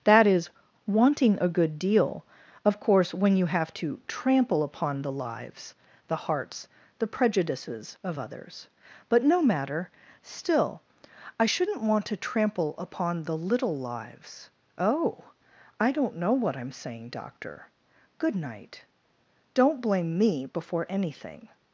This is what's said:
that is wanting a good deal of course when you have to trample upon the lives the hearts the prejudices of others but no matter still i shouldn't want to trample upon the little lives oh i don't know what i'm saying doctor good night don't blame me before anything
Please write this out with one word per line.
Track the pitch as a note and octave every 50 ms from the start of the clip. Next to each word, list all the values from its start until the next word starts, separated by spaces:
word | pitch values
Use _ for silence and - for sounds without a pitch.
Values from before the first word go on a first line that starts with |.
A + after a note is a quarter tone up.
| _
that | G#3+ G#3+ A3+ A3
is | G#3 F#3+ F3 E3 - _ _ _ _ _ _ _
wanting | - G3+ G#3+ A#3+ C#4 D4 - C#4 A3 G3 -
a | -
good | F3+ E3+ F3+ E3+ D#3 D#3
deal | D3 F#3 F#3+ G#3+ G#3+ C#3+ - - - - _ - - - - - - _
of | G#3 G3+ -
course | - - G3+ F#3+ F3+ - -
when | F#3 G3+ G3+ G3
you | F#3+ F3+
have | D#3+ F3 F3 D#3+ - _
to | - E3+ D3 - - _
trample | - - - - C4 C4 C4 B3 - F3+ D3+ D3+
upon | C#3+ - - E3+ D3 C#3 C#3 C#3
the | C#3+
lives | C3+ C#3 B2+ A#2+ A2+ A2+ A#2 - _ - - - - _ _ _ _ _ _
the | _ D#3+ - -
hearts | - D#3+ C#3 B2 - - - - _ _ _ _ _ _ _
the | A3+
prejudices | G#3+ - - B3+ A#3 - G3+ E3+ D#3 C3+ - - - A#2+ A2 A2 - - _ -
of | F#3 D#3+
others | C#3 A#2+ - - - - - - - - _ _ _ _ - - - _ _
but | A3+ A#3+ A#3+
no | C#4+ F4 F4+
matter | D#4+ B3 F3+ C#3+ C3+ C3+ C#3+ D#3+ F#3 - _ _ - - - _
still | _ - - - - - E4 C#4 D#3+ - - - _ _ _ _ - _ - - - - _ -
i | A3+
shouldn't | A3 - - F4+ - - A3+
want | G#3+ A3 G#3+ G#3+ G3+
to | - A3
trample | - - - - A3 G#3+ G#3+ - - D#3+ D3+ -
upon | - F3 - - - F3 E3+ F3 E3+ D#3
the | D#3+ D#3+
little | D#3+ E3 F#3+ A#3 B3 C4+ G#3 -
lives | C#3 B2+ A#2+ A#2+ A#2 A2 A#2 - - - - - - - - _ _ _ _ _
oh | - F3 G#3 C4 E4 E4+ A3 - - - - _ _ _ _ _ - - - _ _
i | G#3+ B3+
don't | B3+ D4+ C4+ G#3 -
know | E3 F3 F#3+
what | B3 C4+ A#3 E3+ C3+
i'm | C#3 A#2+ C3
saying | - - - B2+ A#2 A#2 A#2 B2
doctor | - B2+ - - _ _ - - D2 - - _ _ _ _ _ _ _ _ _ _
good | _ - D#4+ A3+
night | F#3 D3+ B2+ A2+ G2+ - - - - - _ _ _ _ _ _ _ _ _ _ _ _ _ _
don't | B3+ B3+ C#4+ D#4+ B3
blame | A#3+ A3 G3 F#3 E3+ E3 E3
me | F3 G#3+ A3+ E3+ C3+ B3+ -
before | - F3 - - - E3 E3+ -
anything | F#3+ G3+ F#3+ D#3+ C#3 - - E2+ D2+ - - - _ _ _ _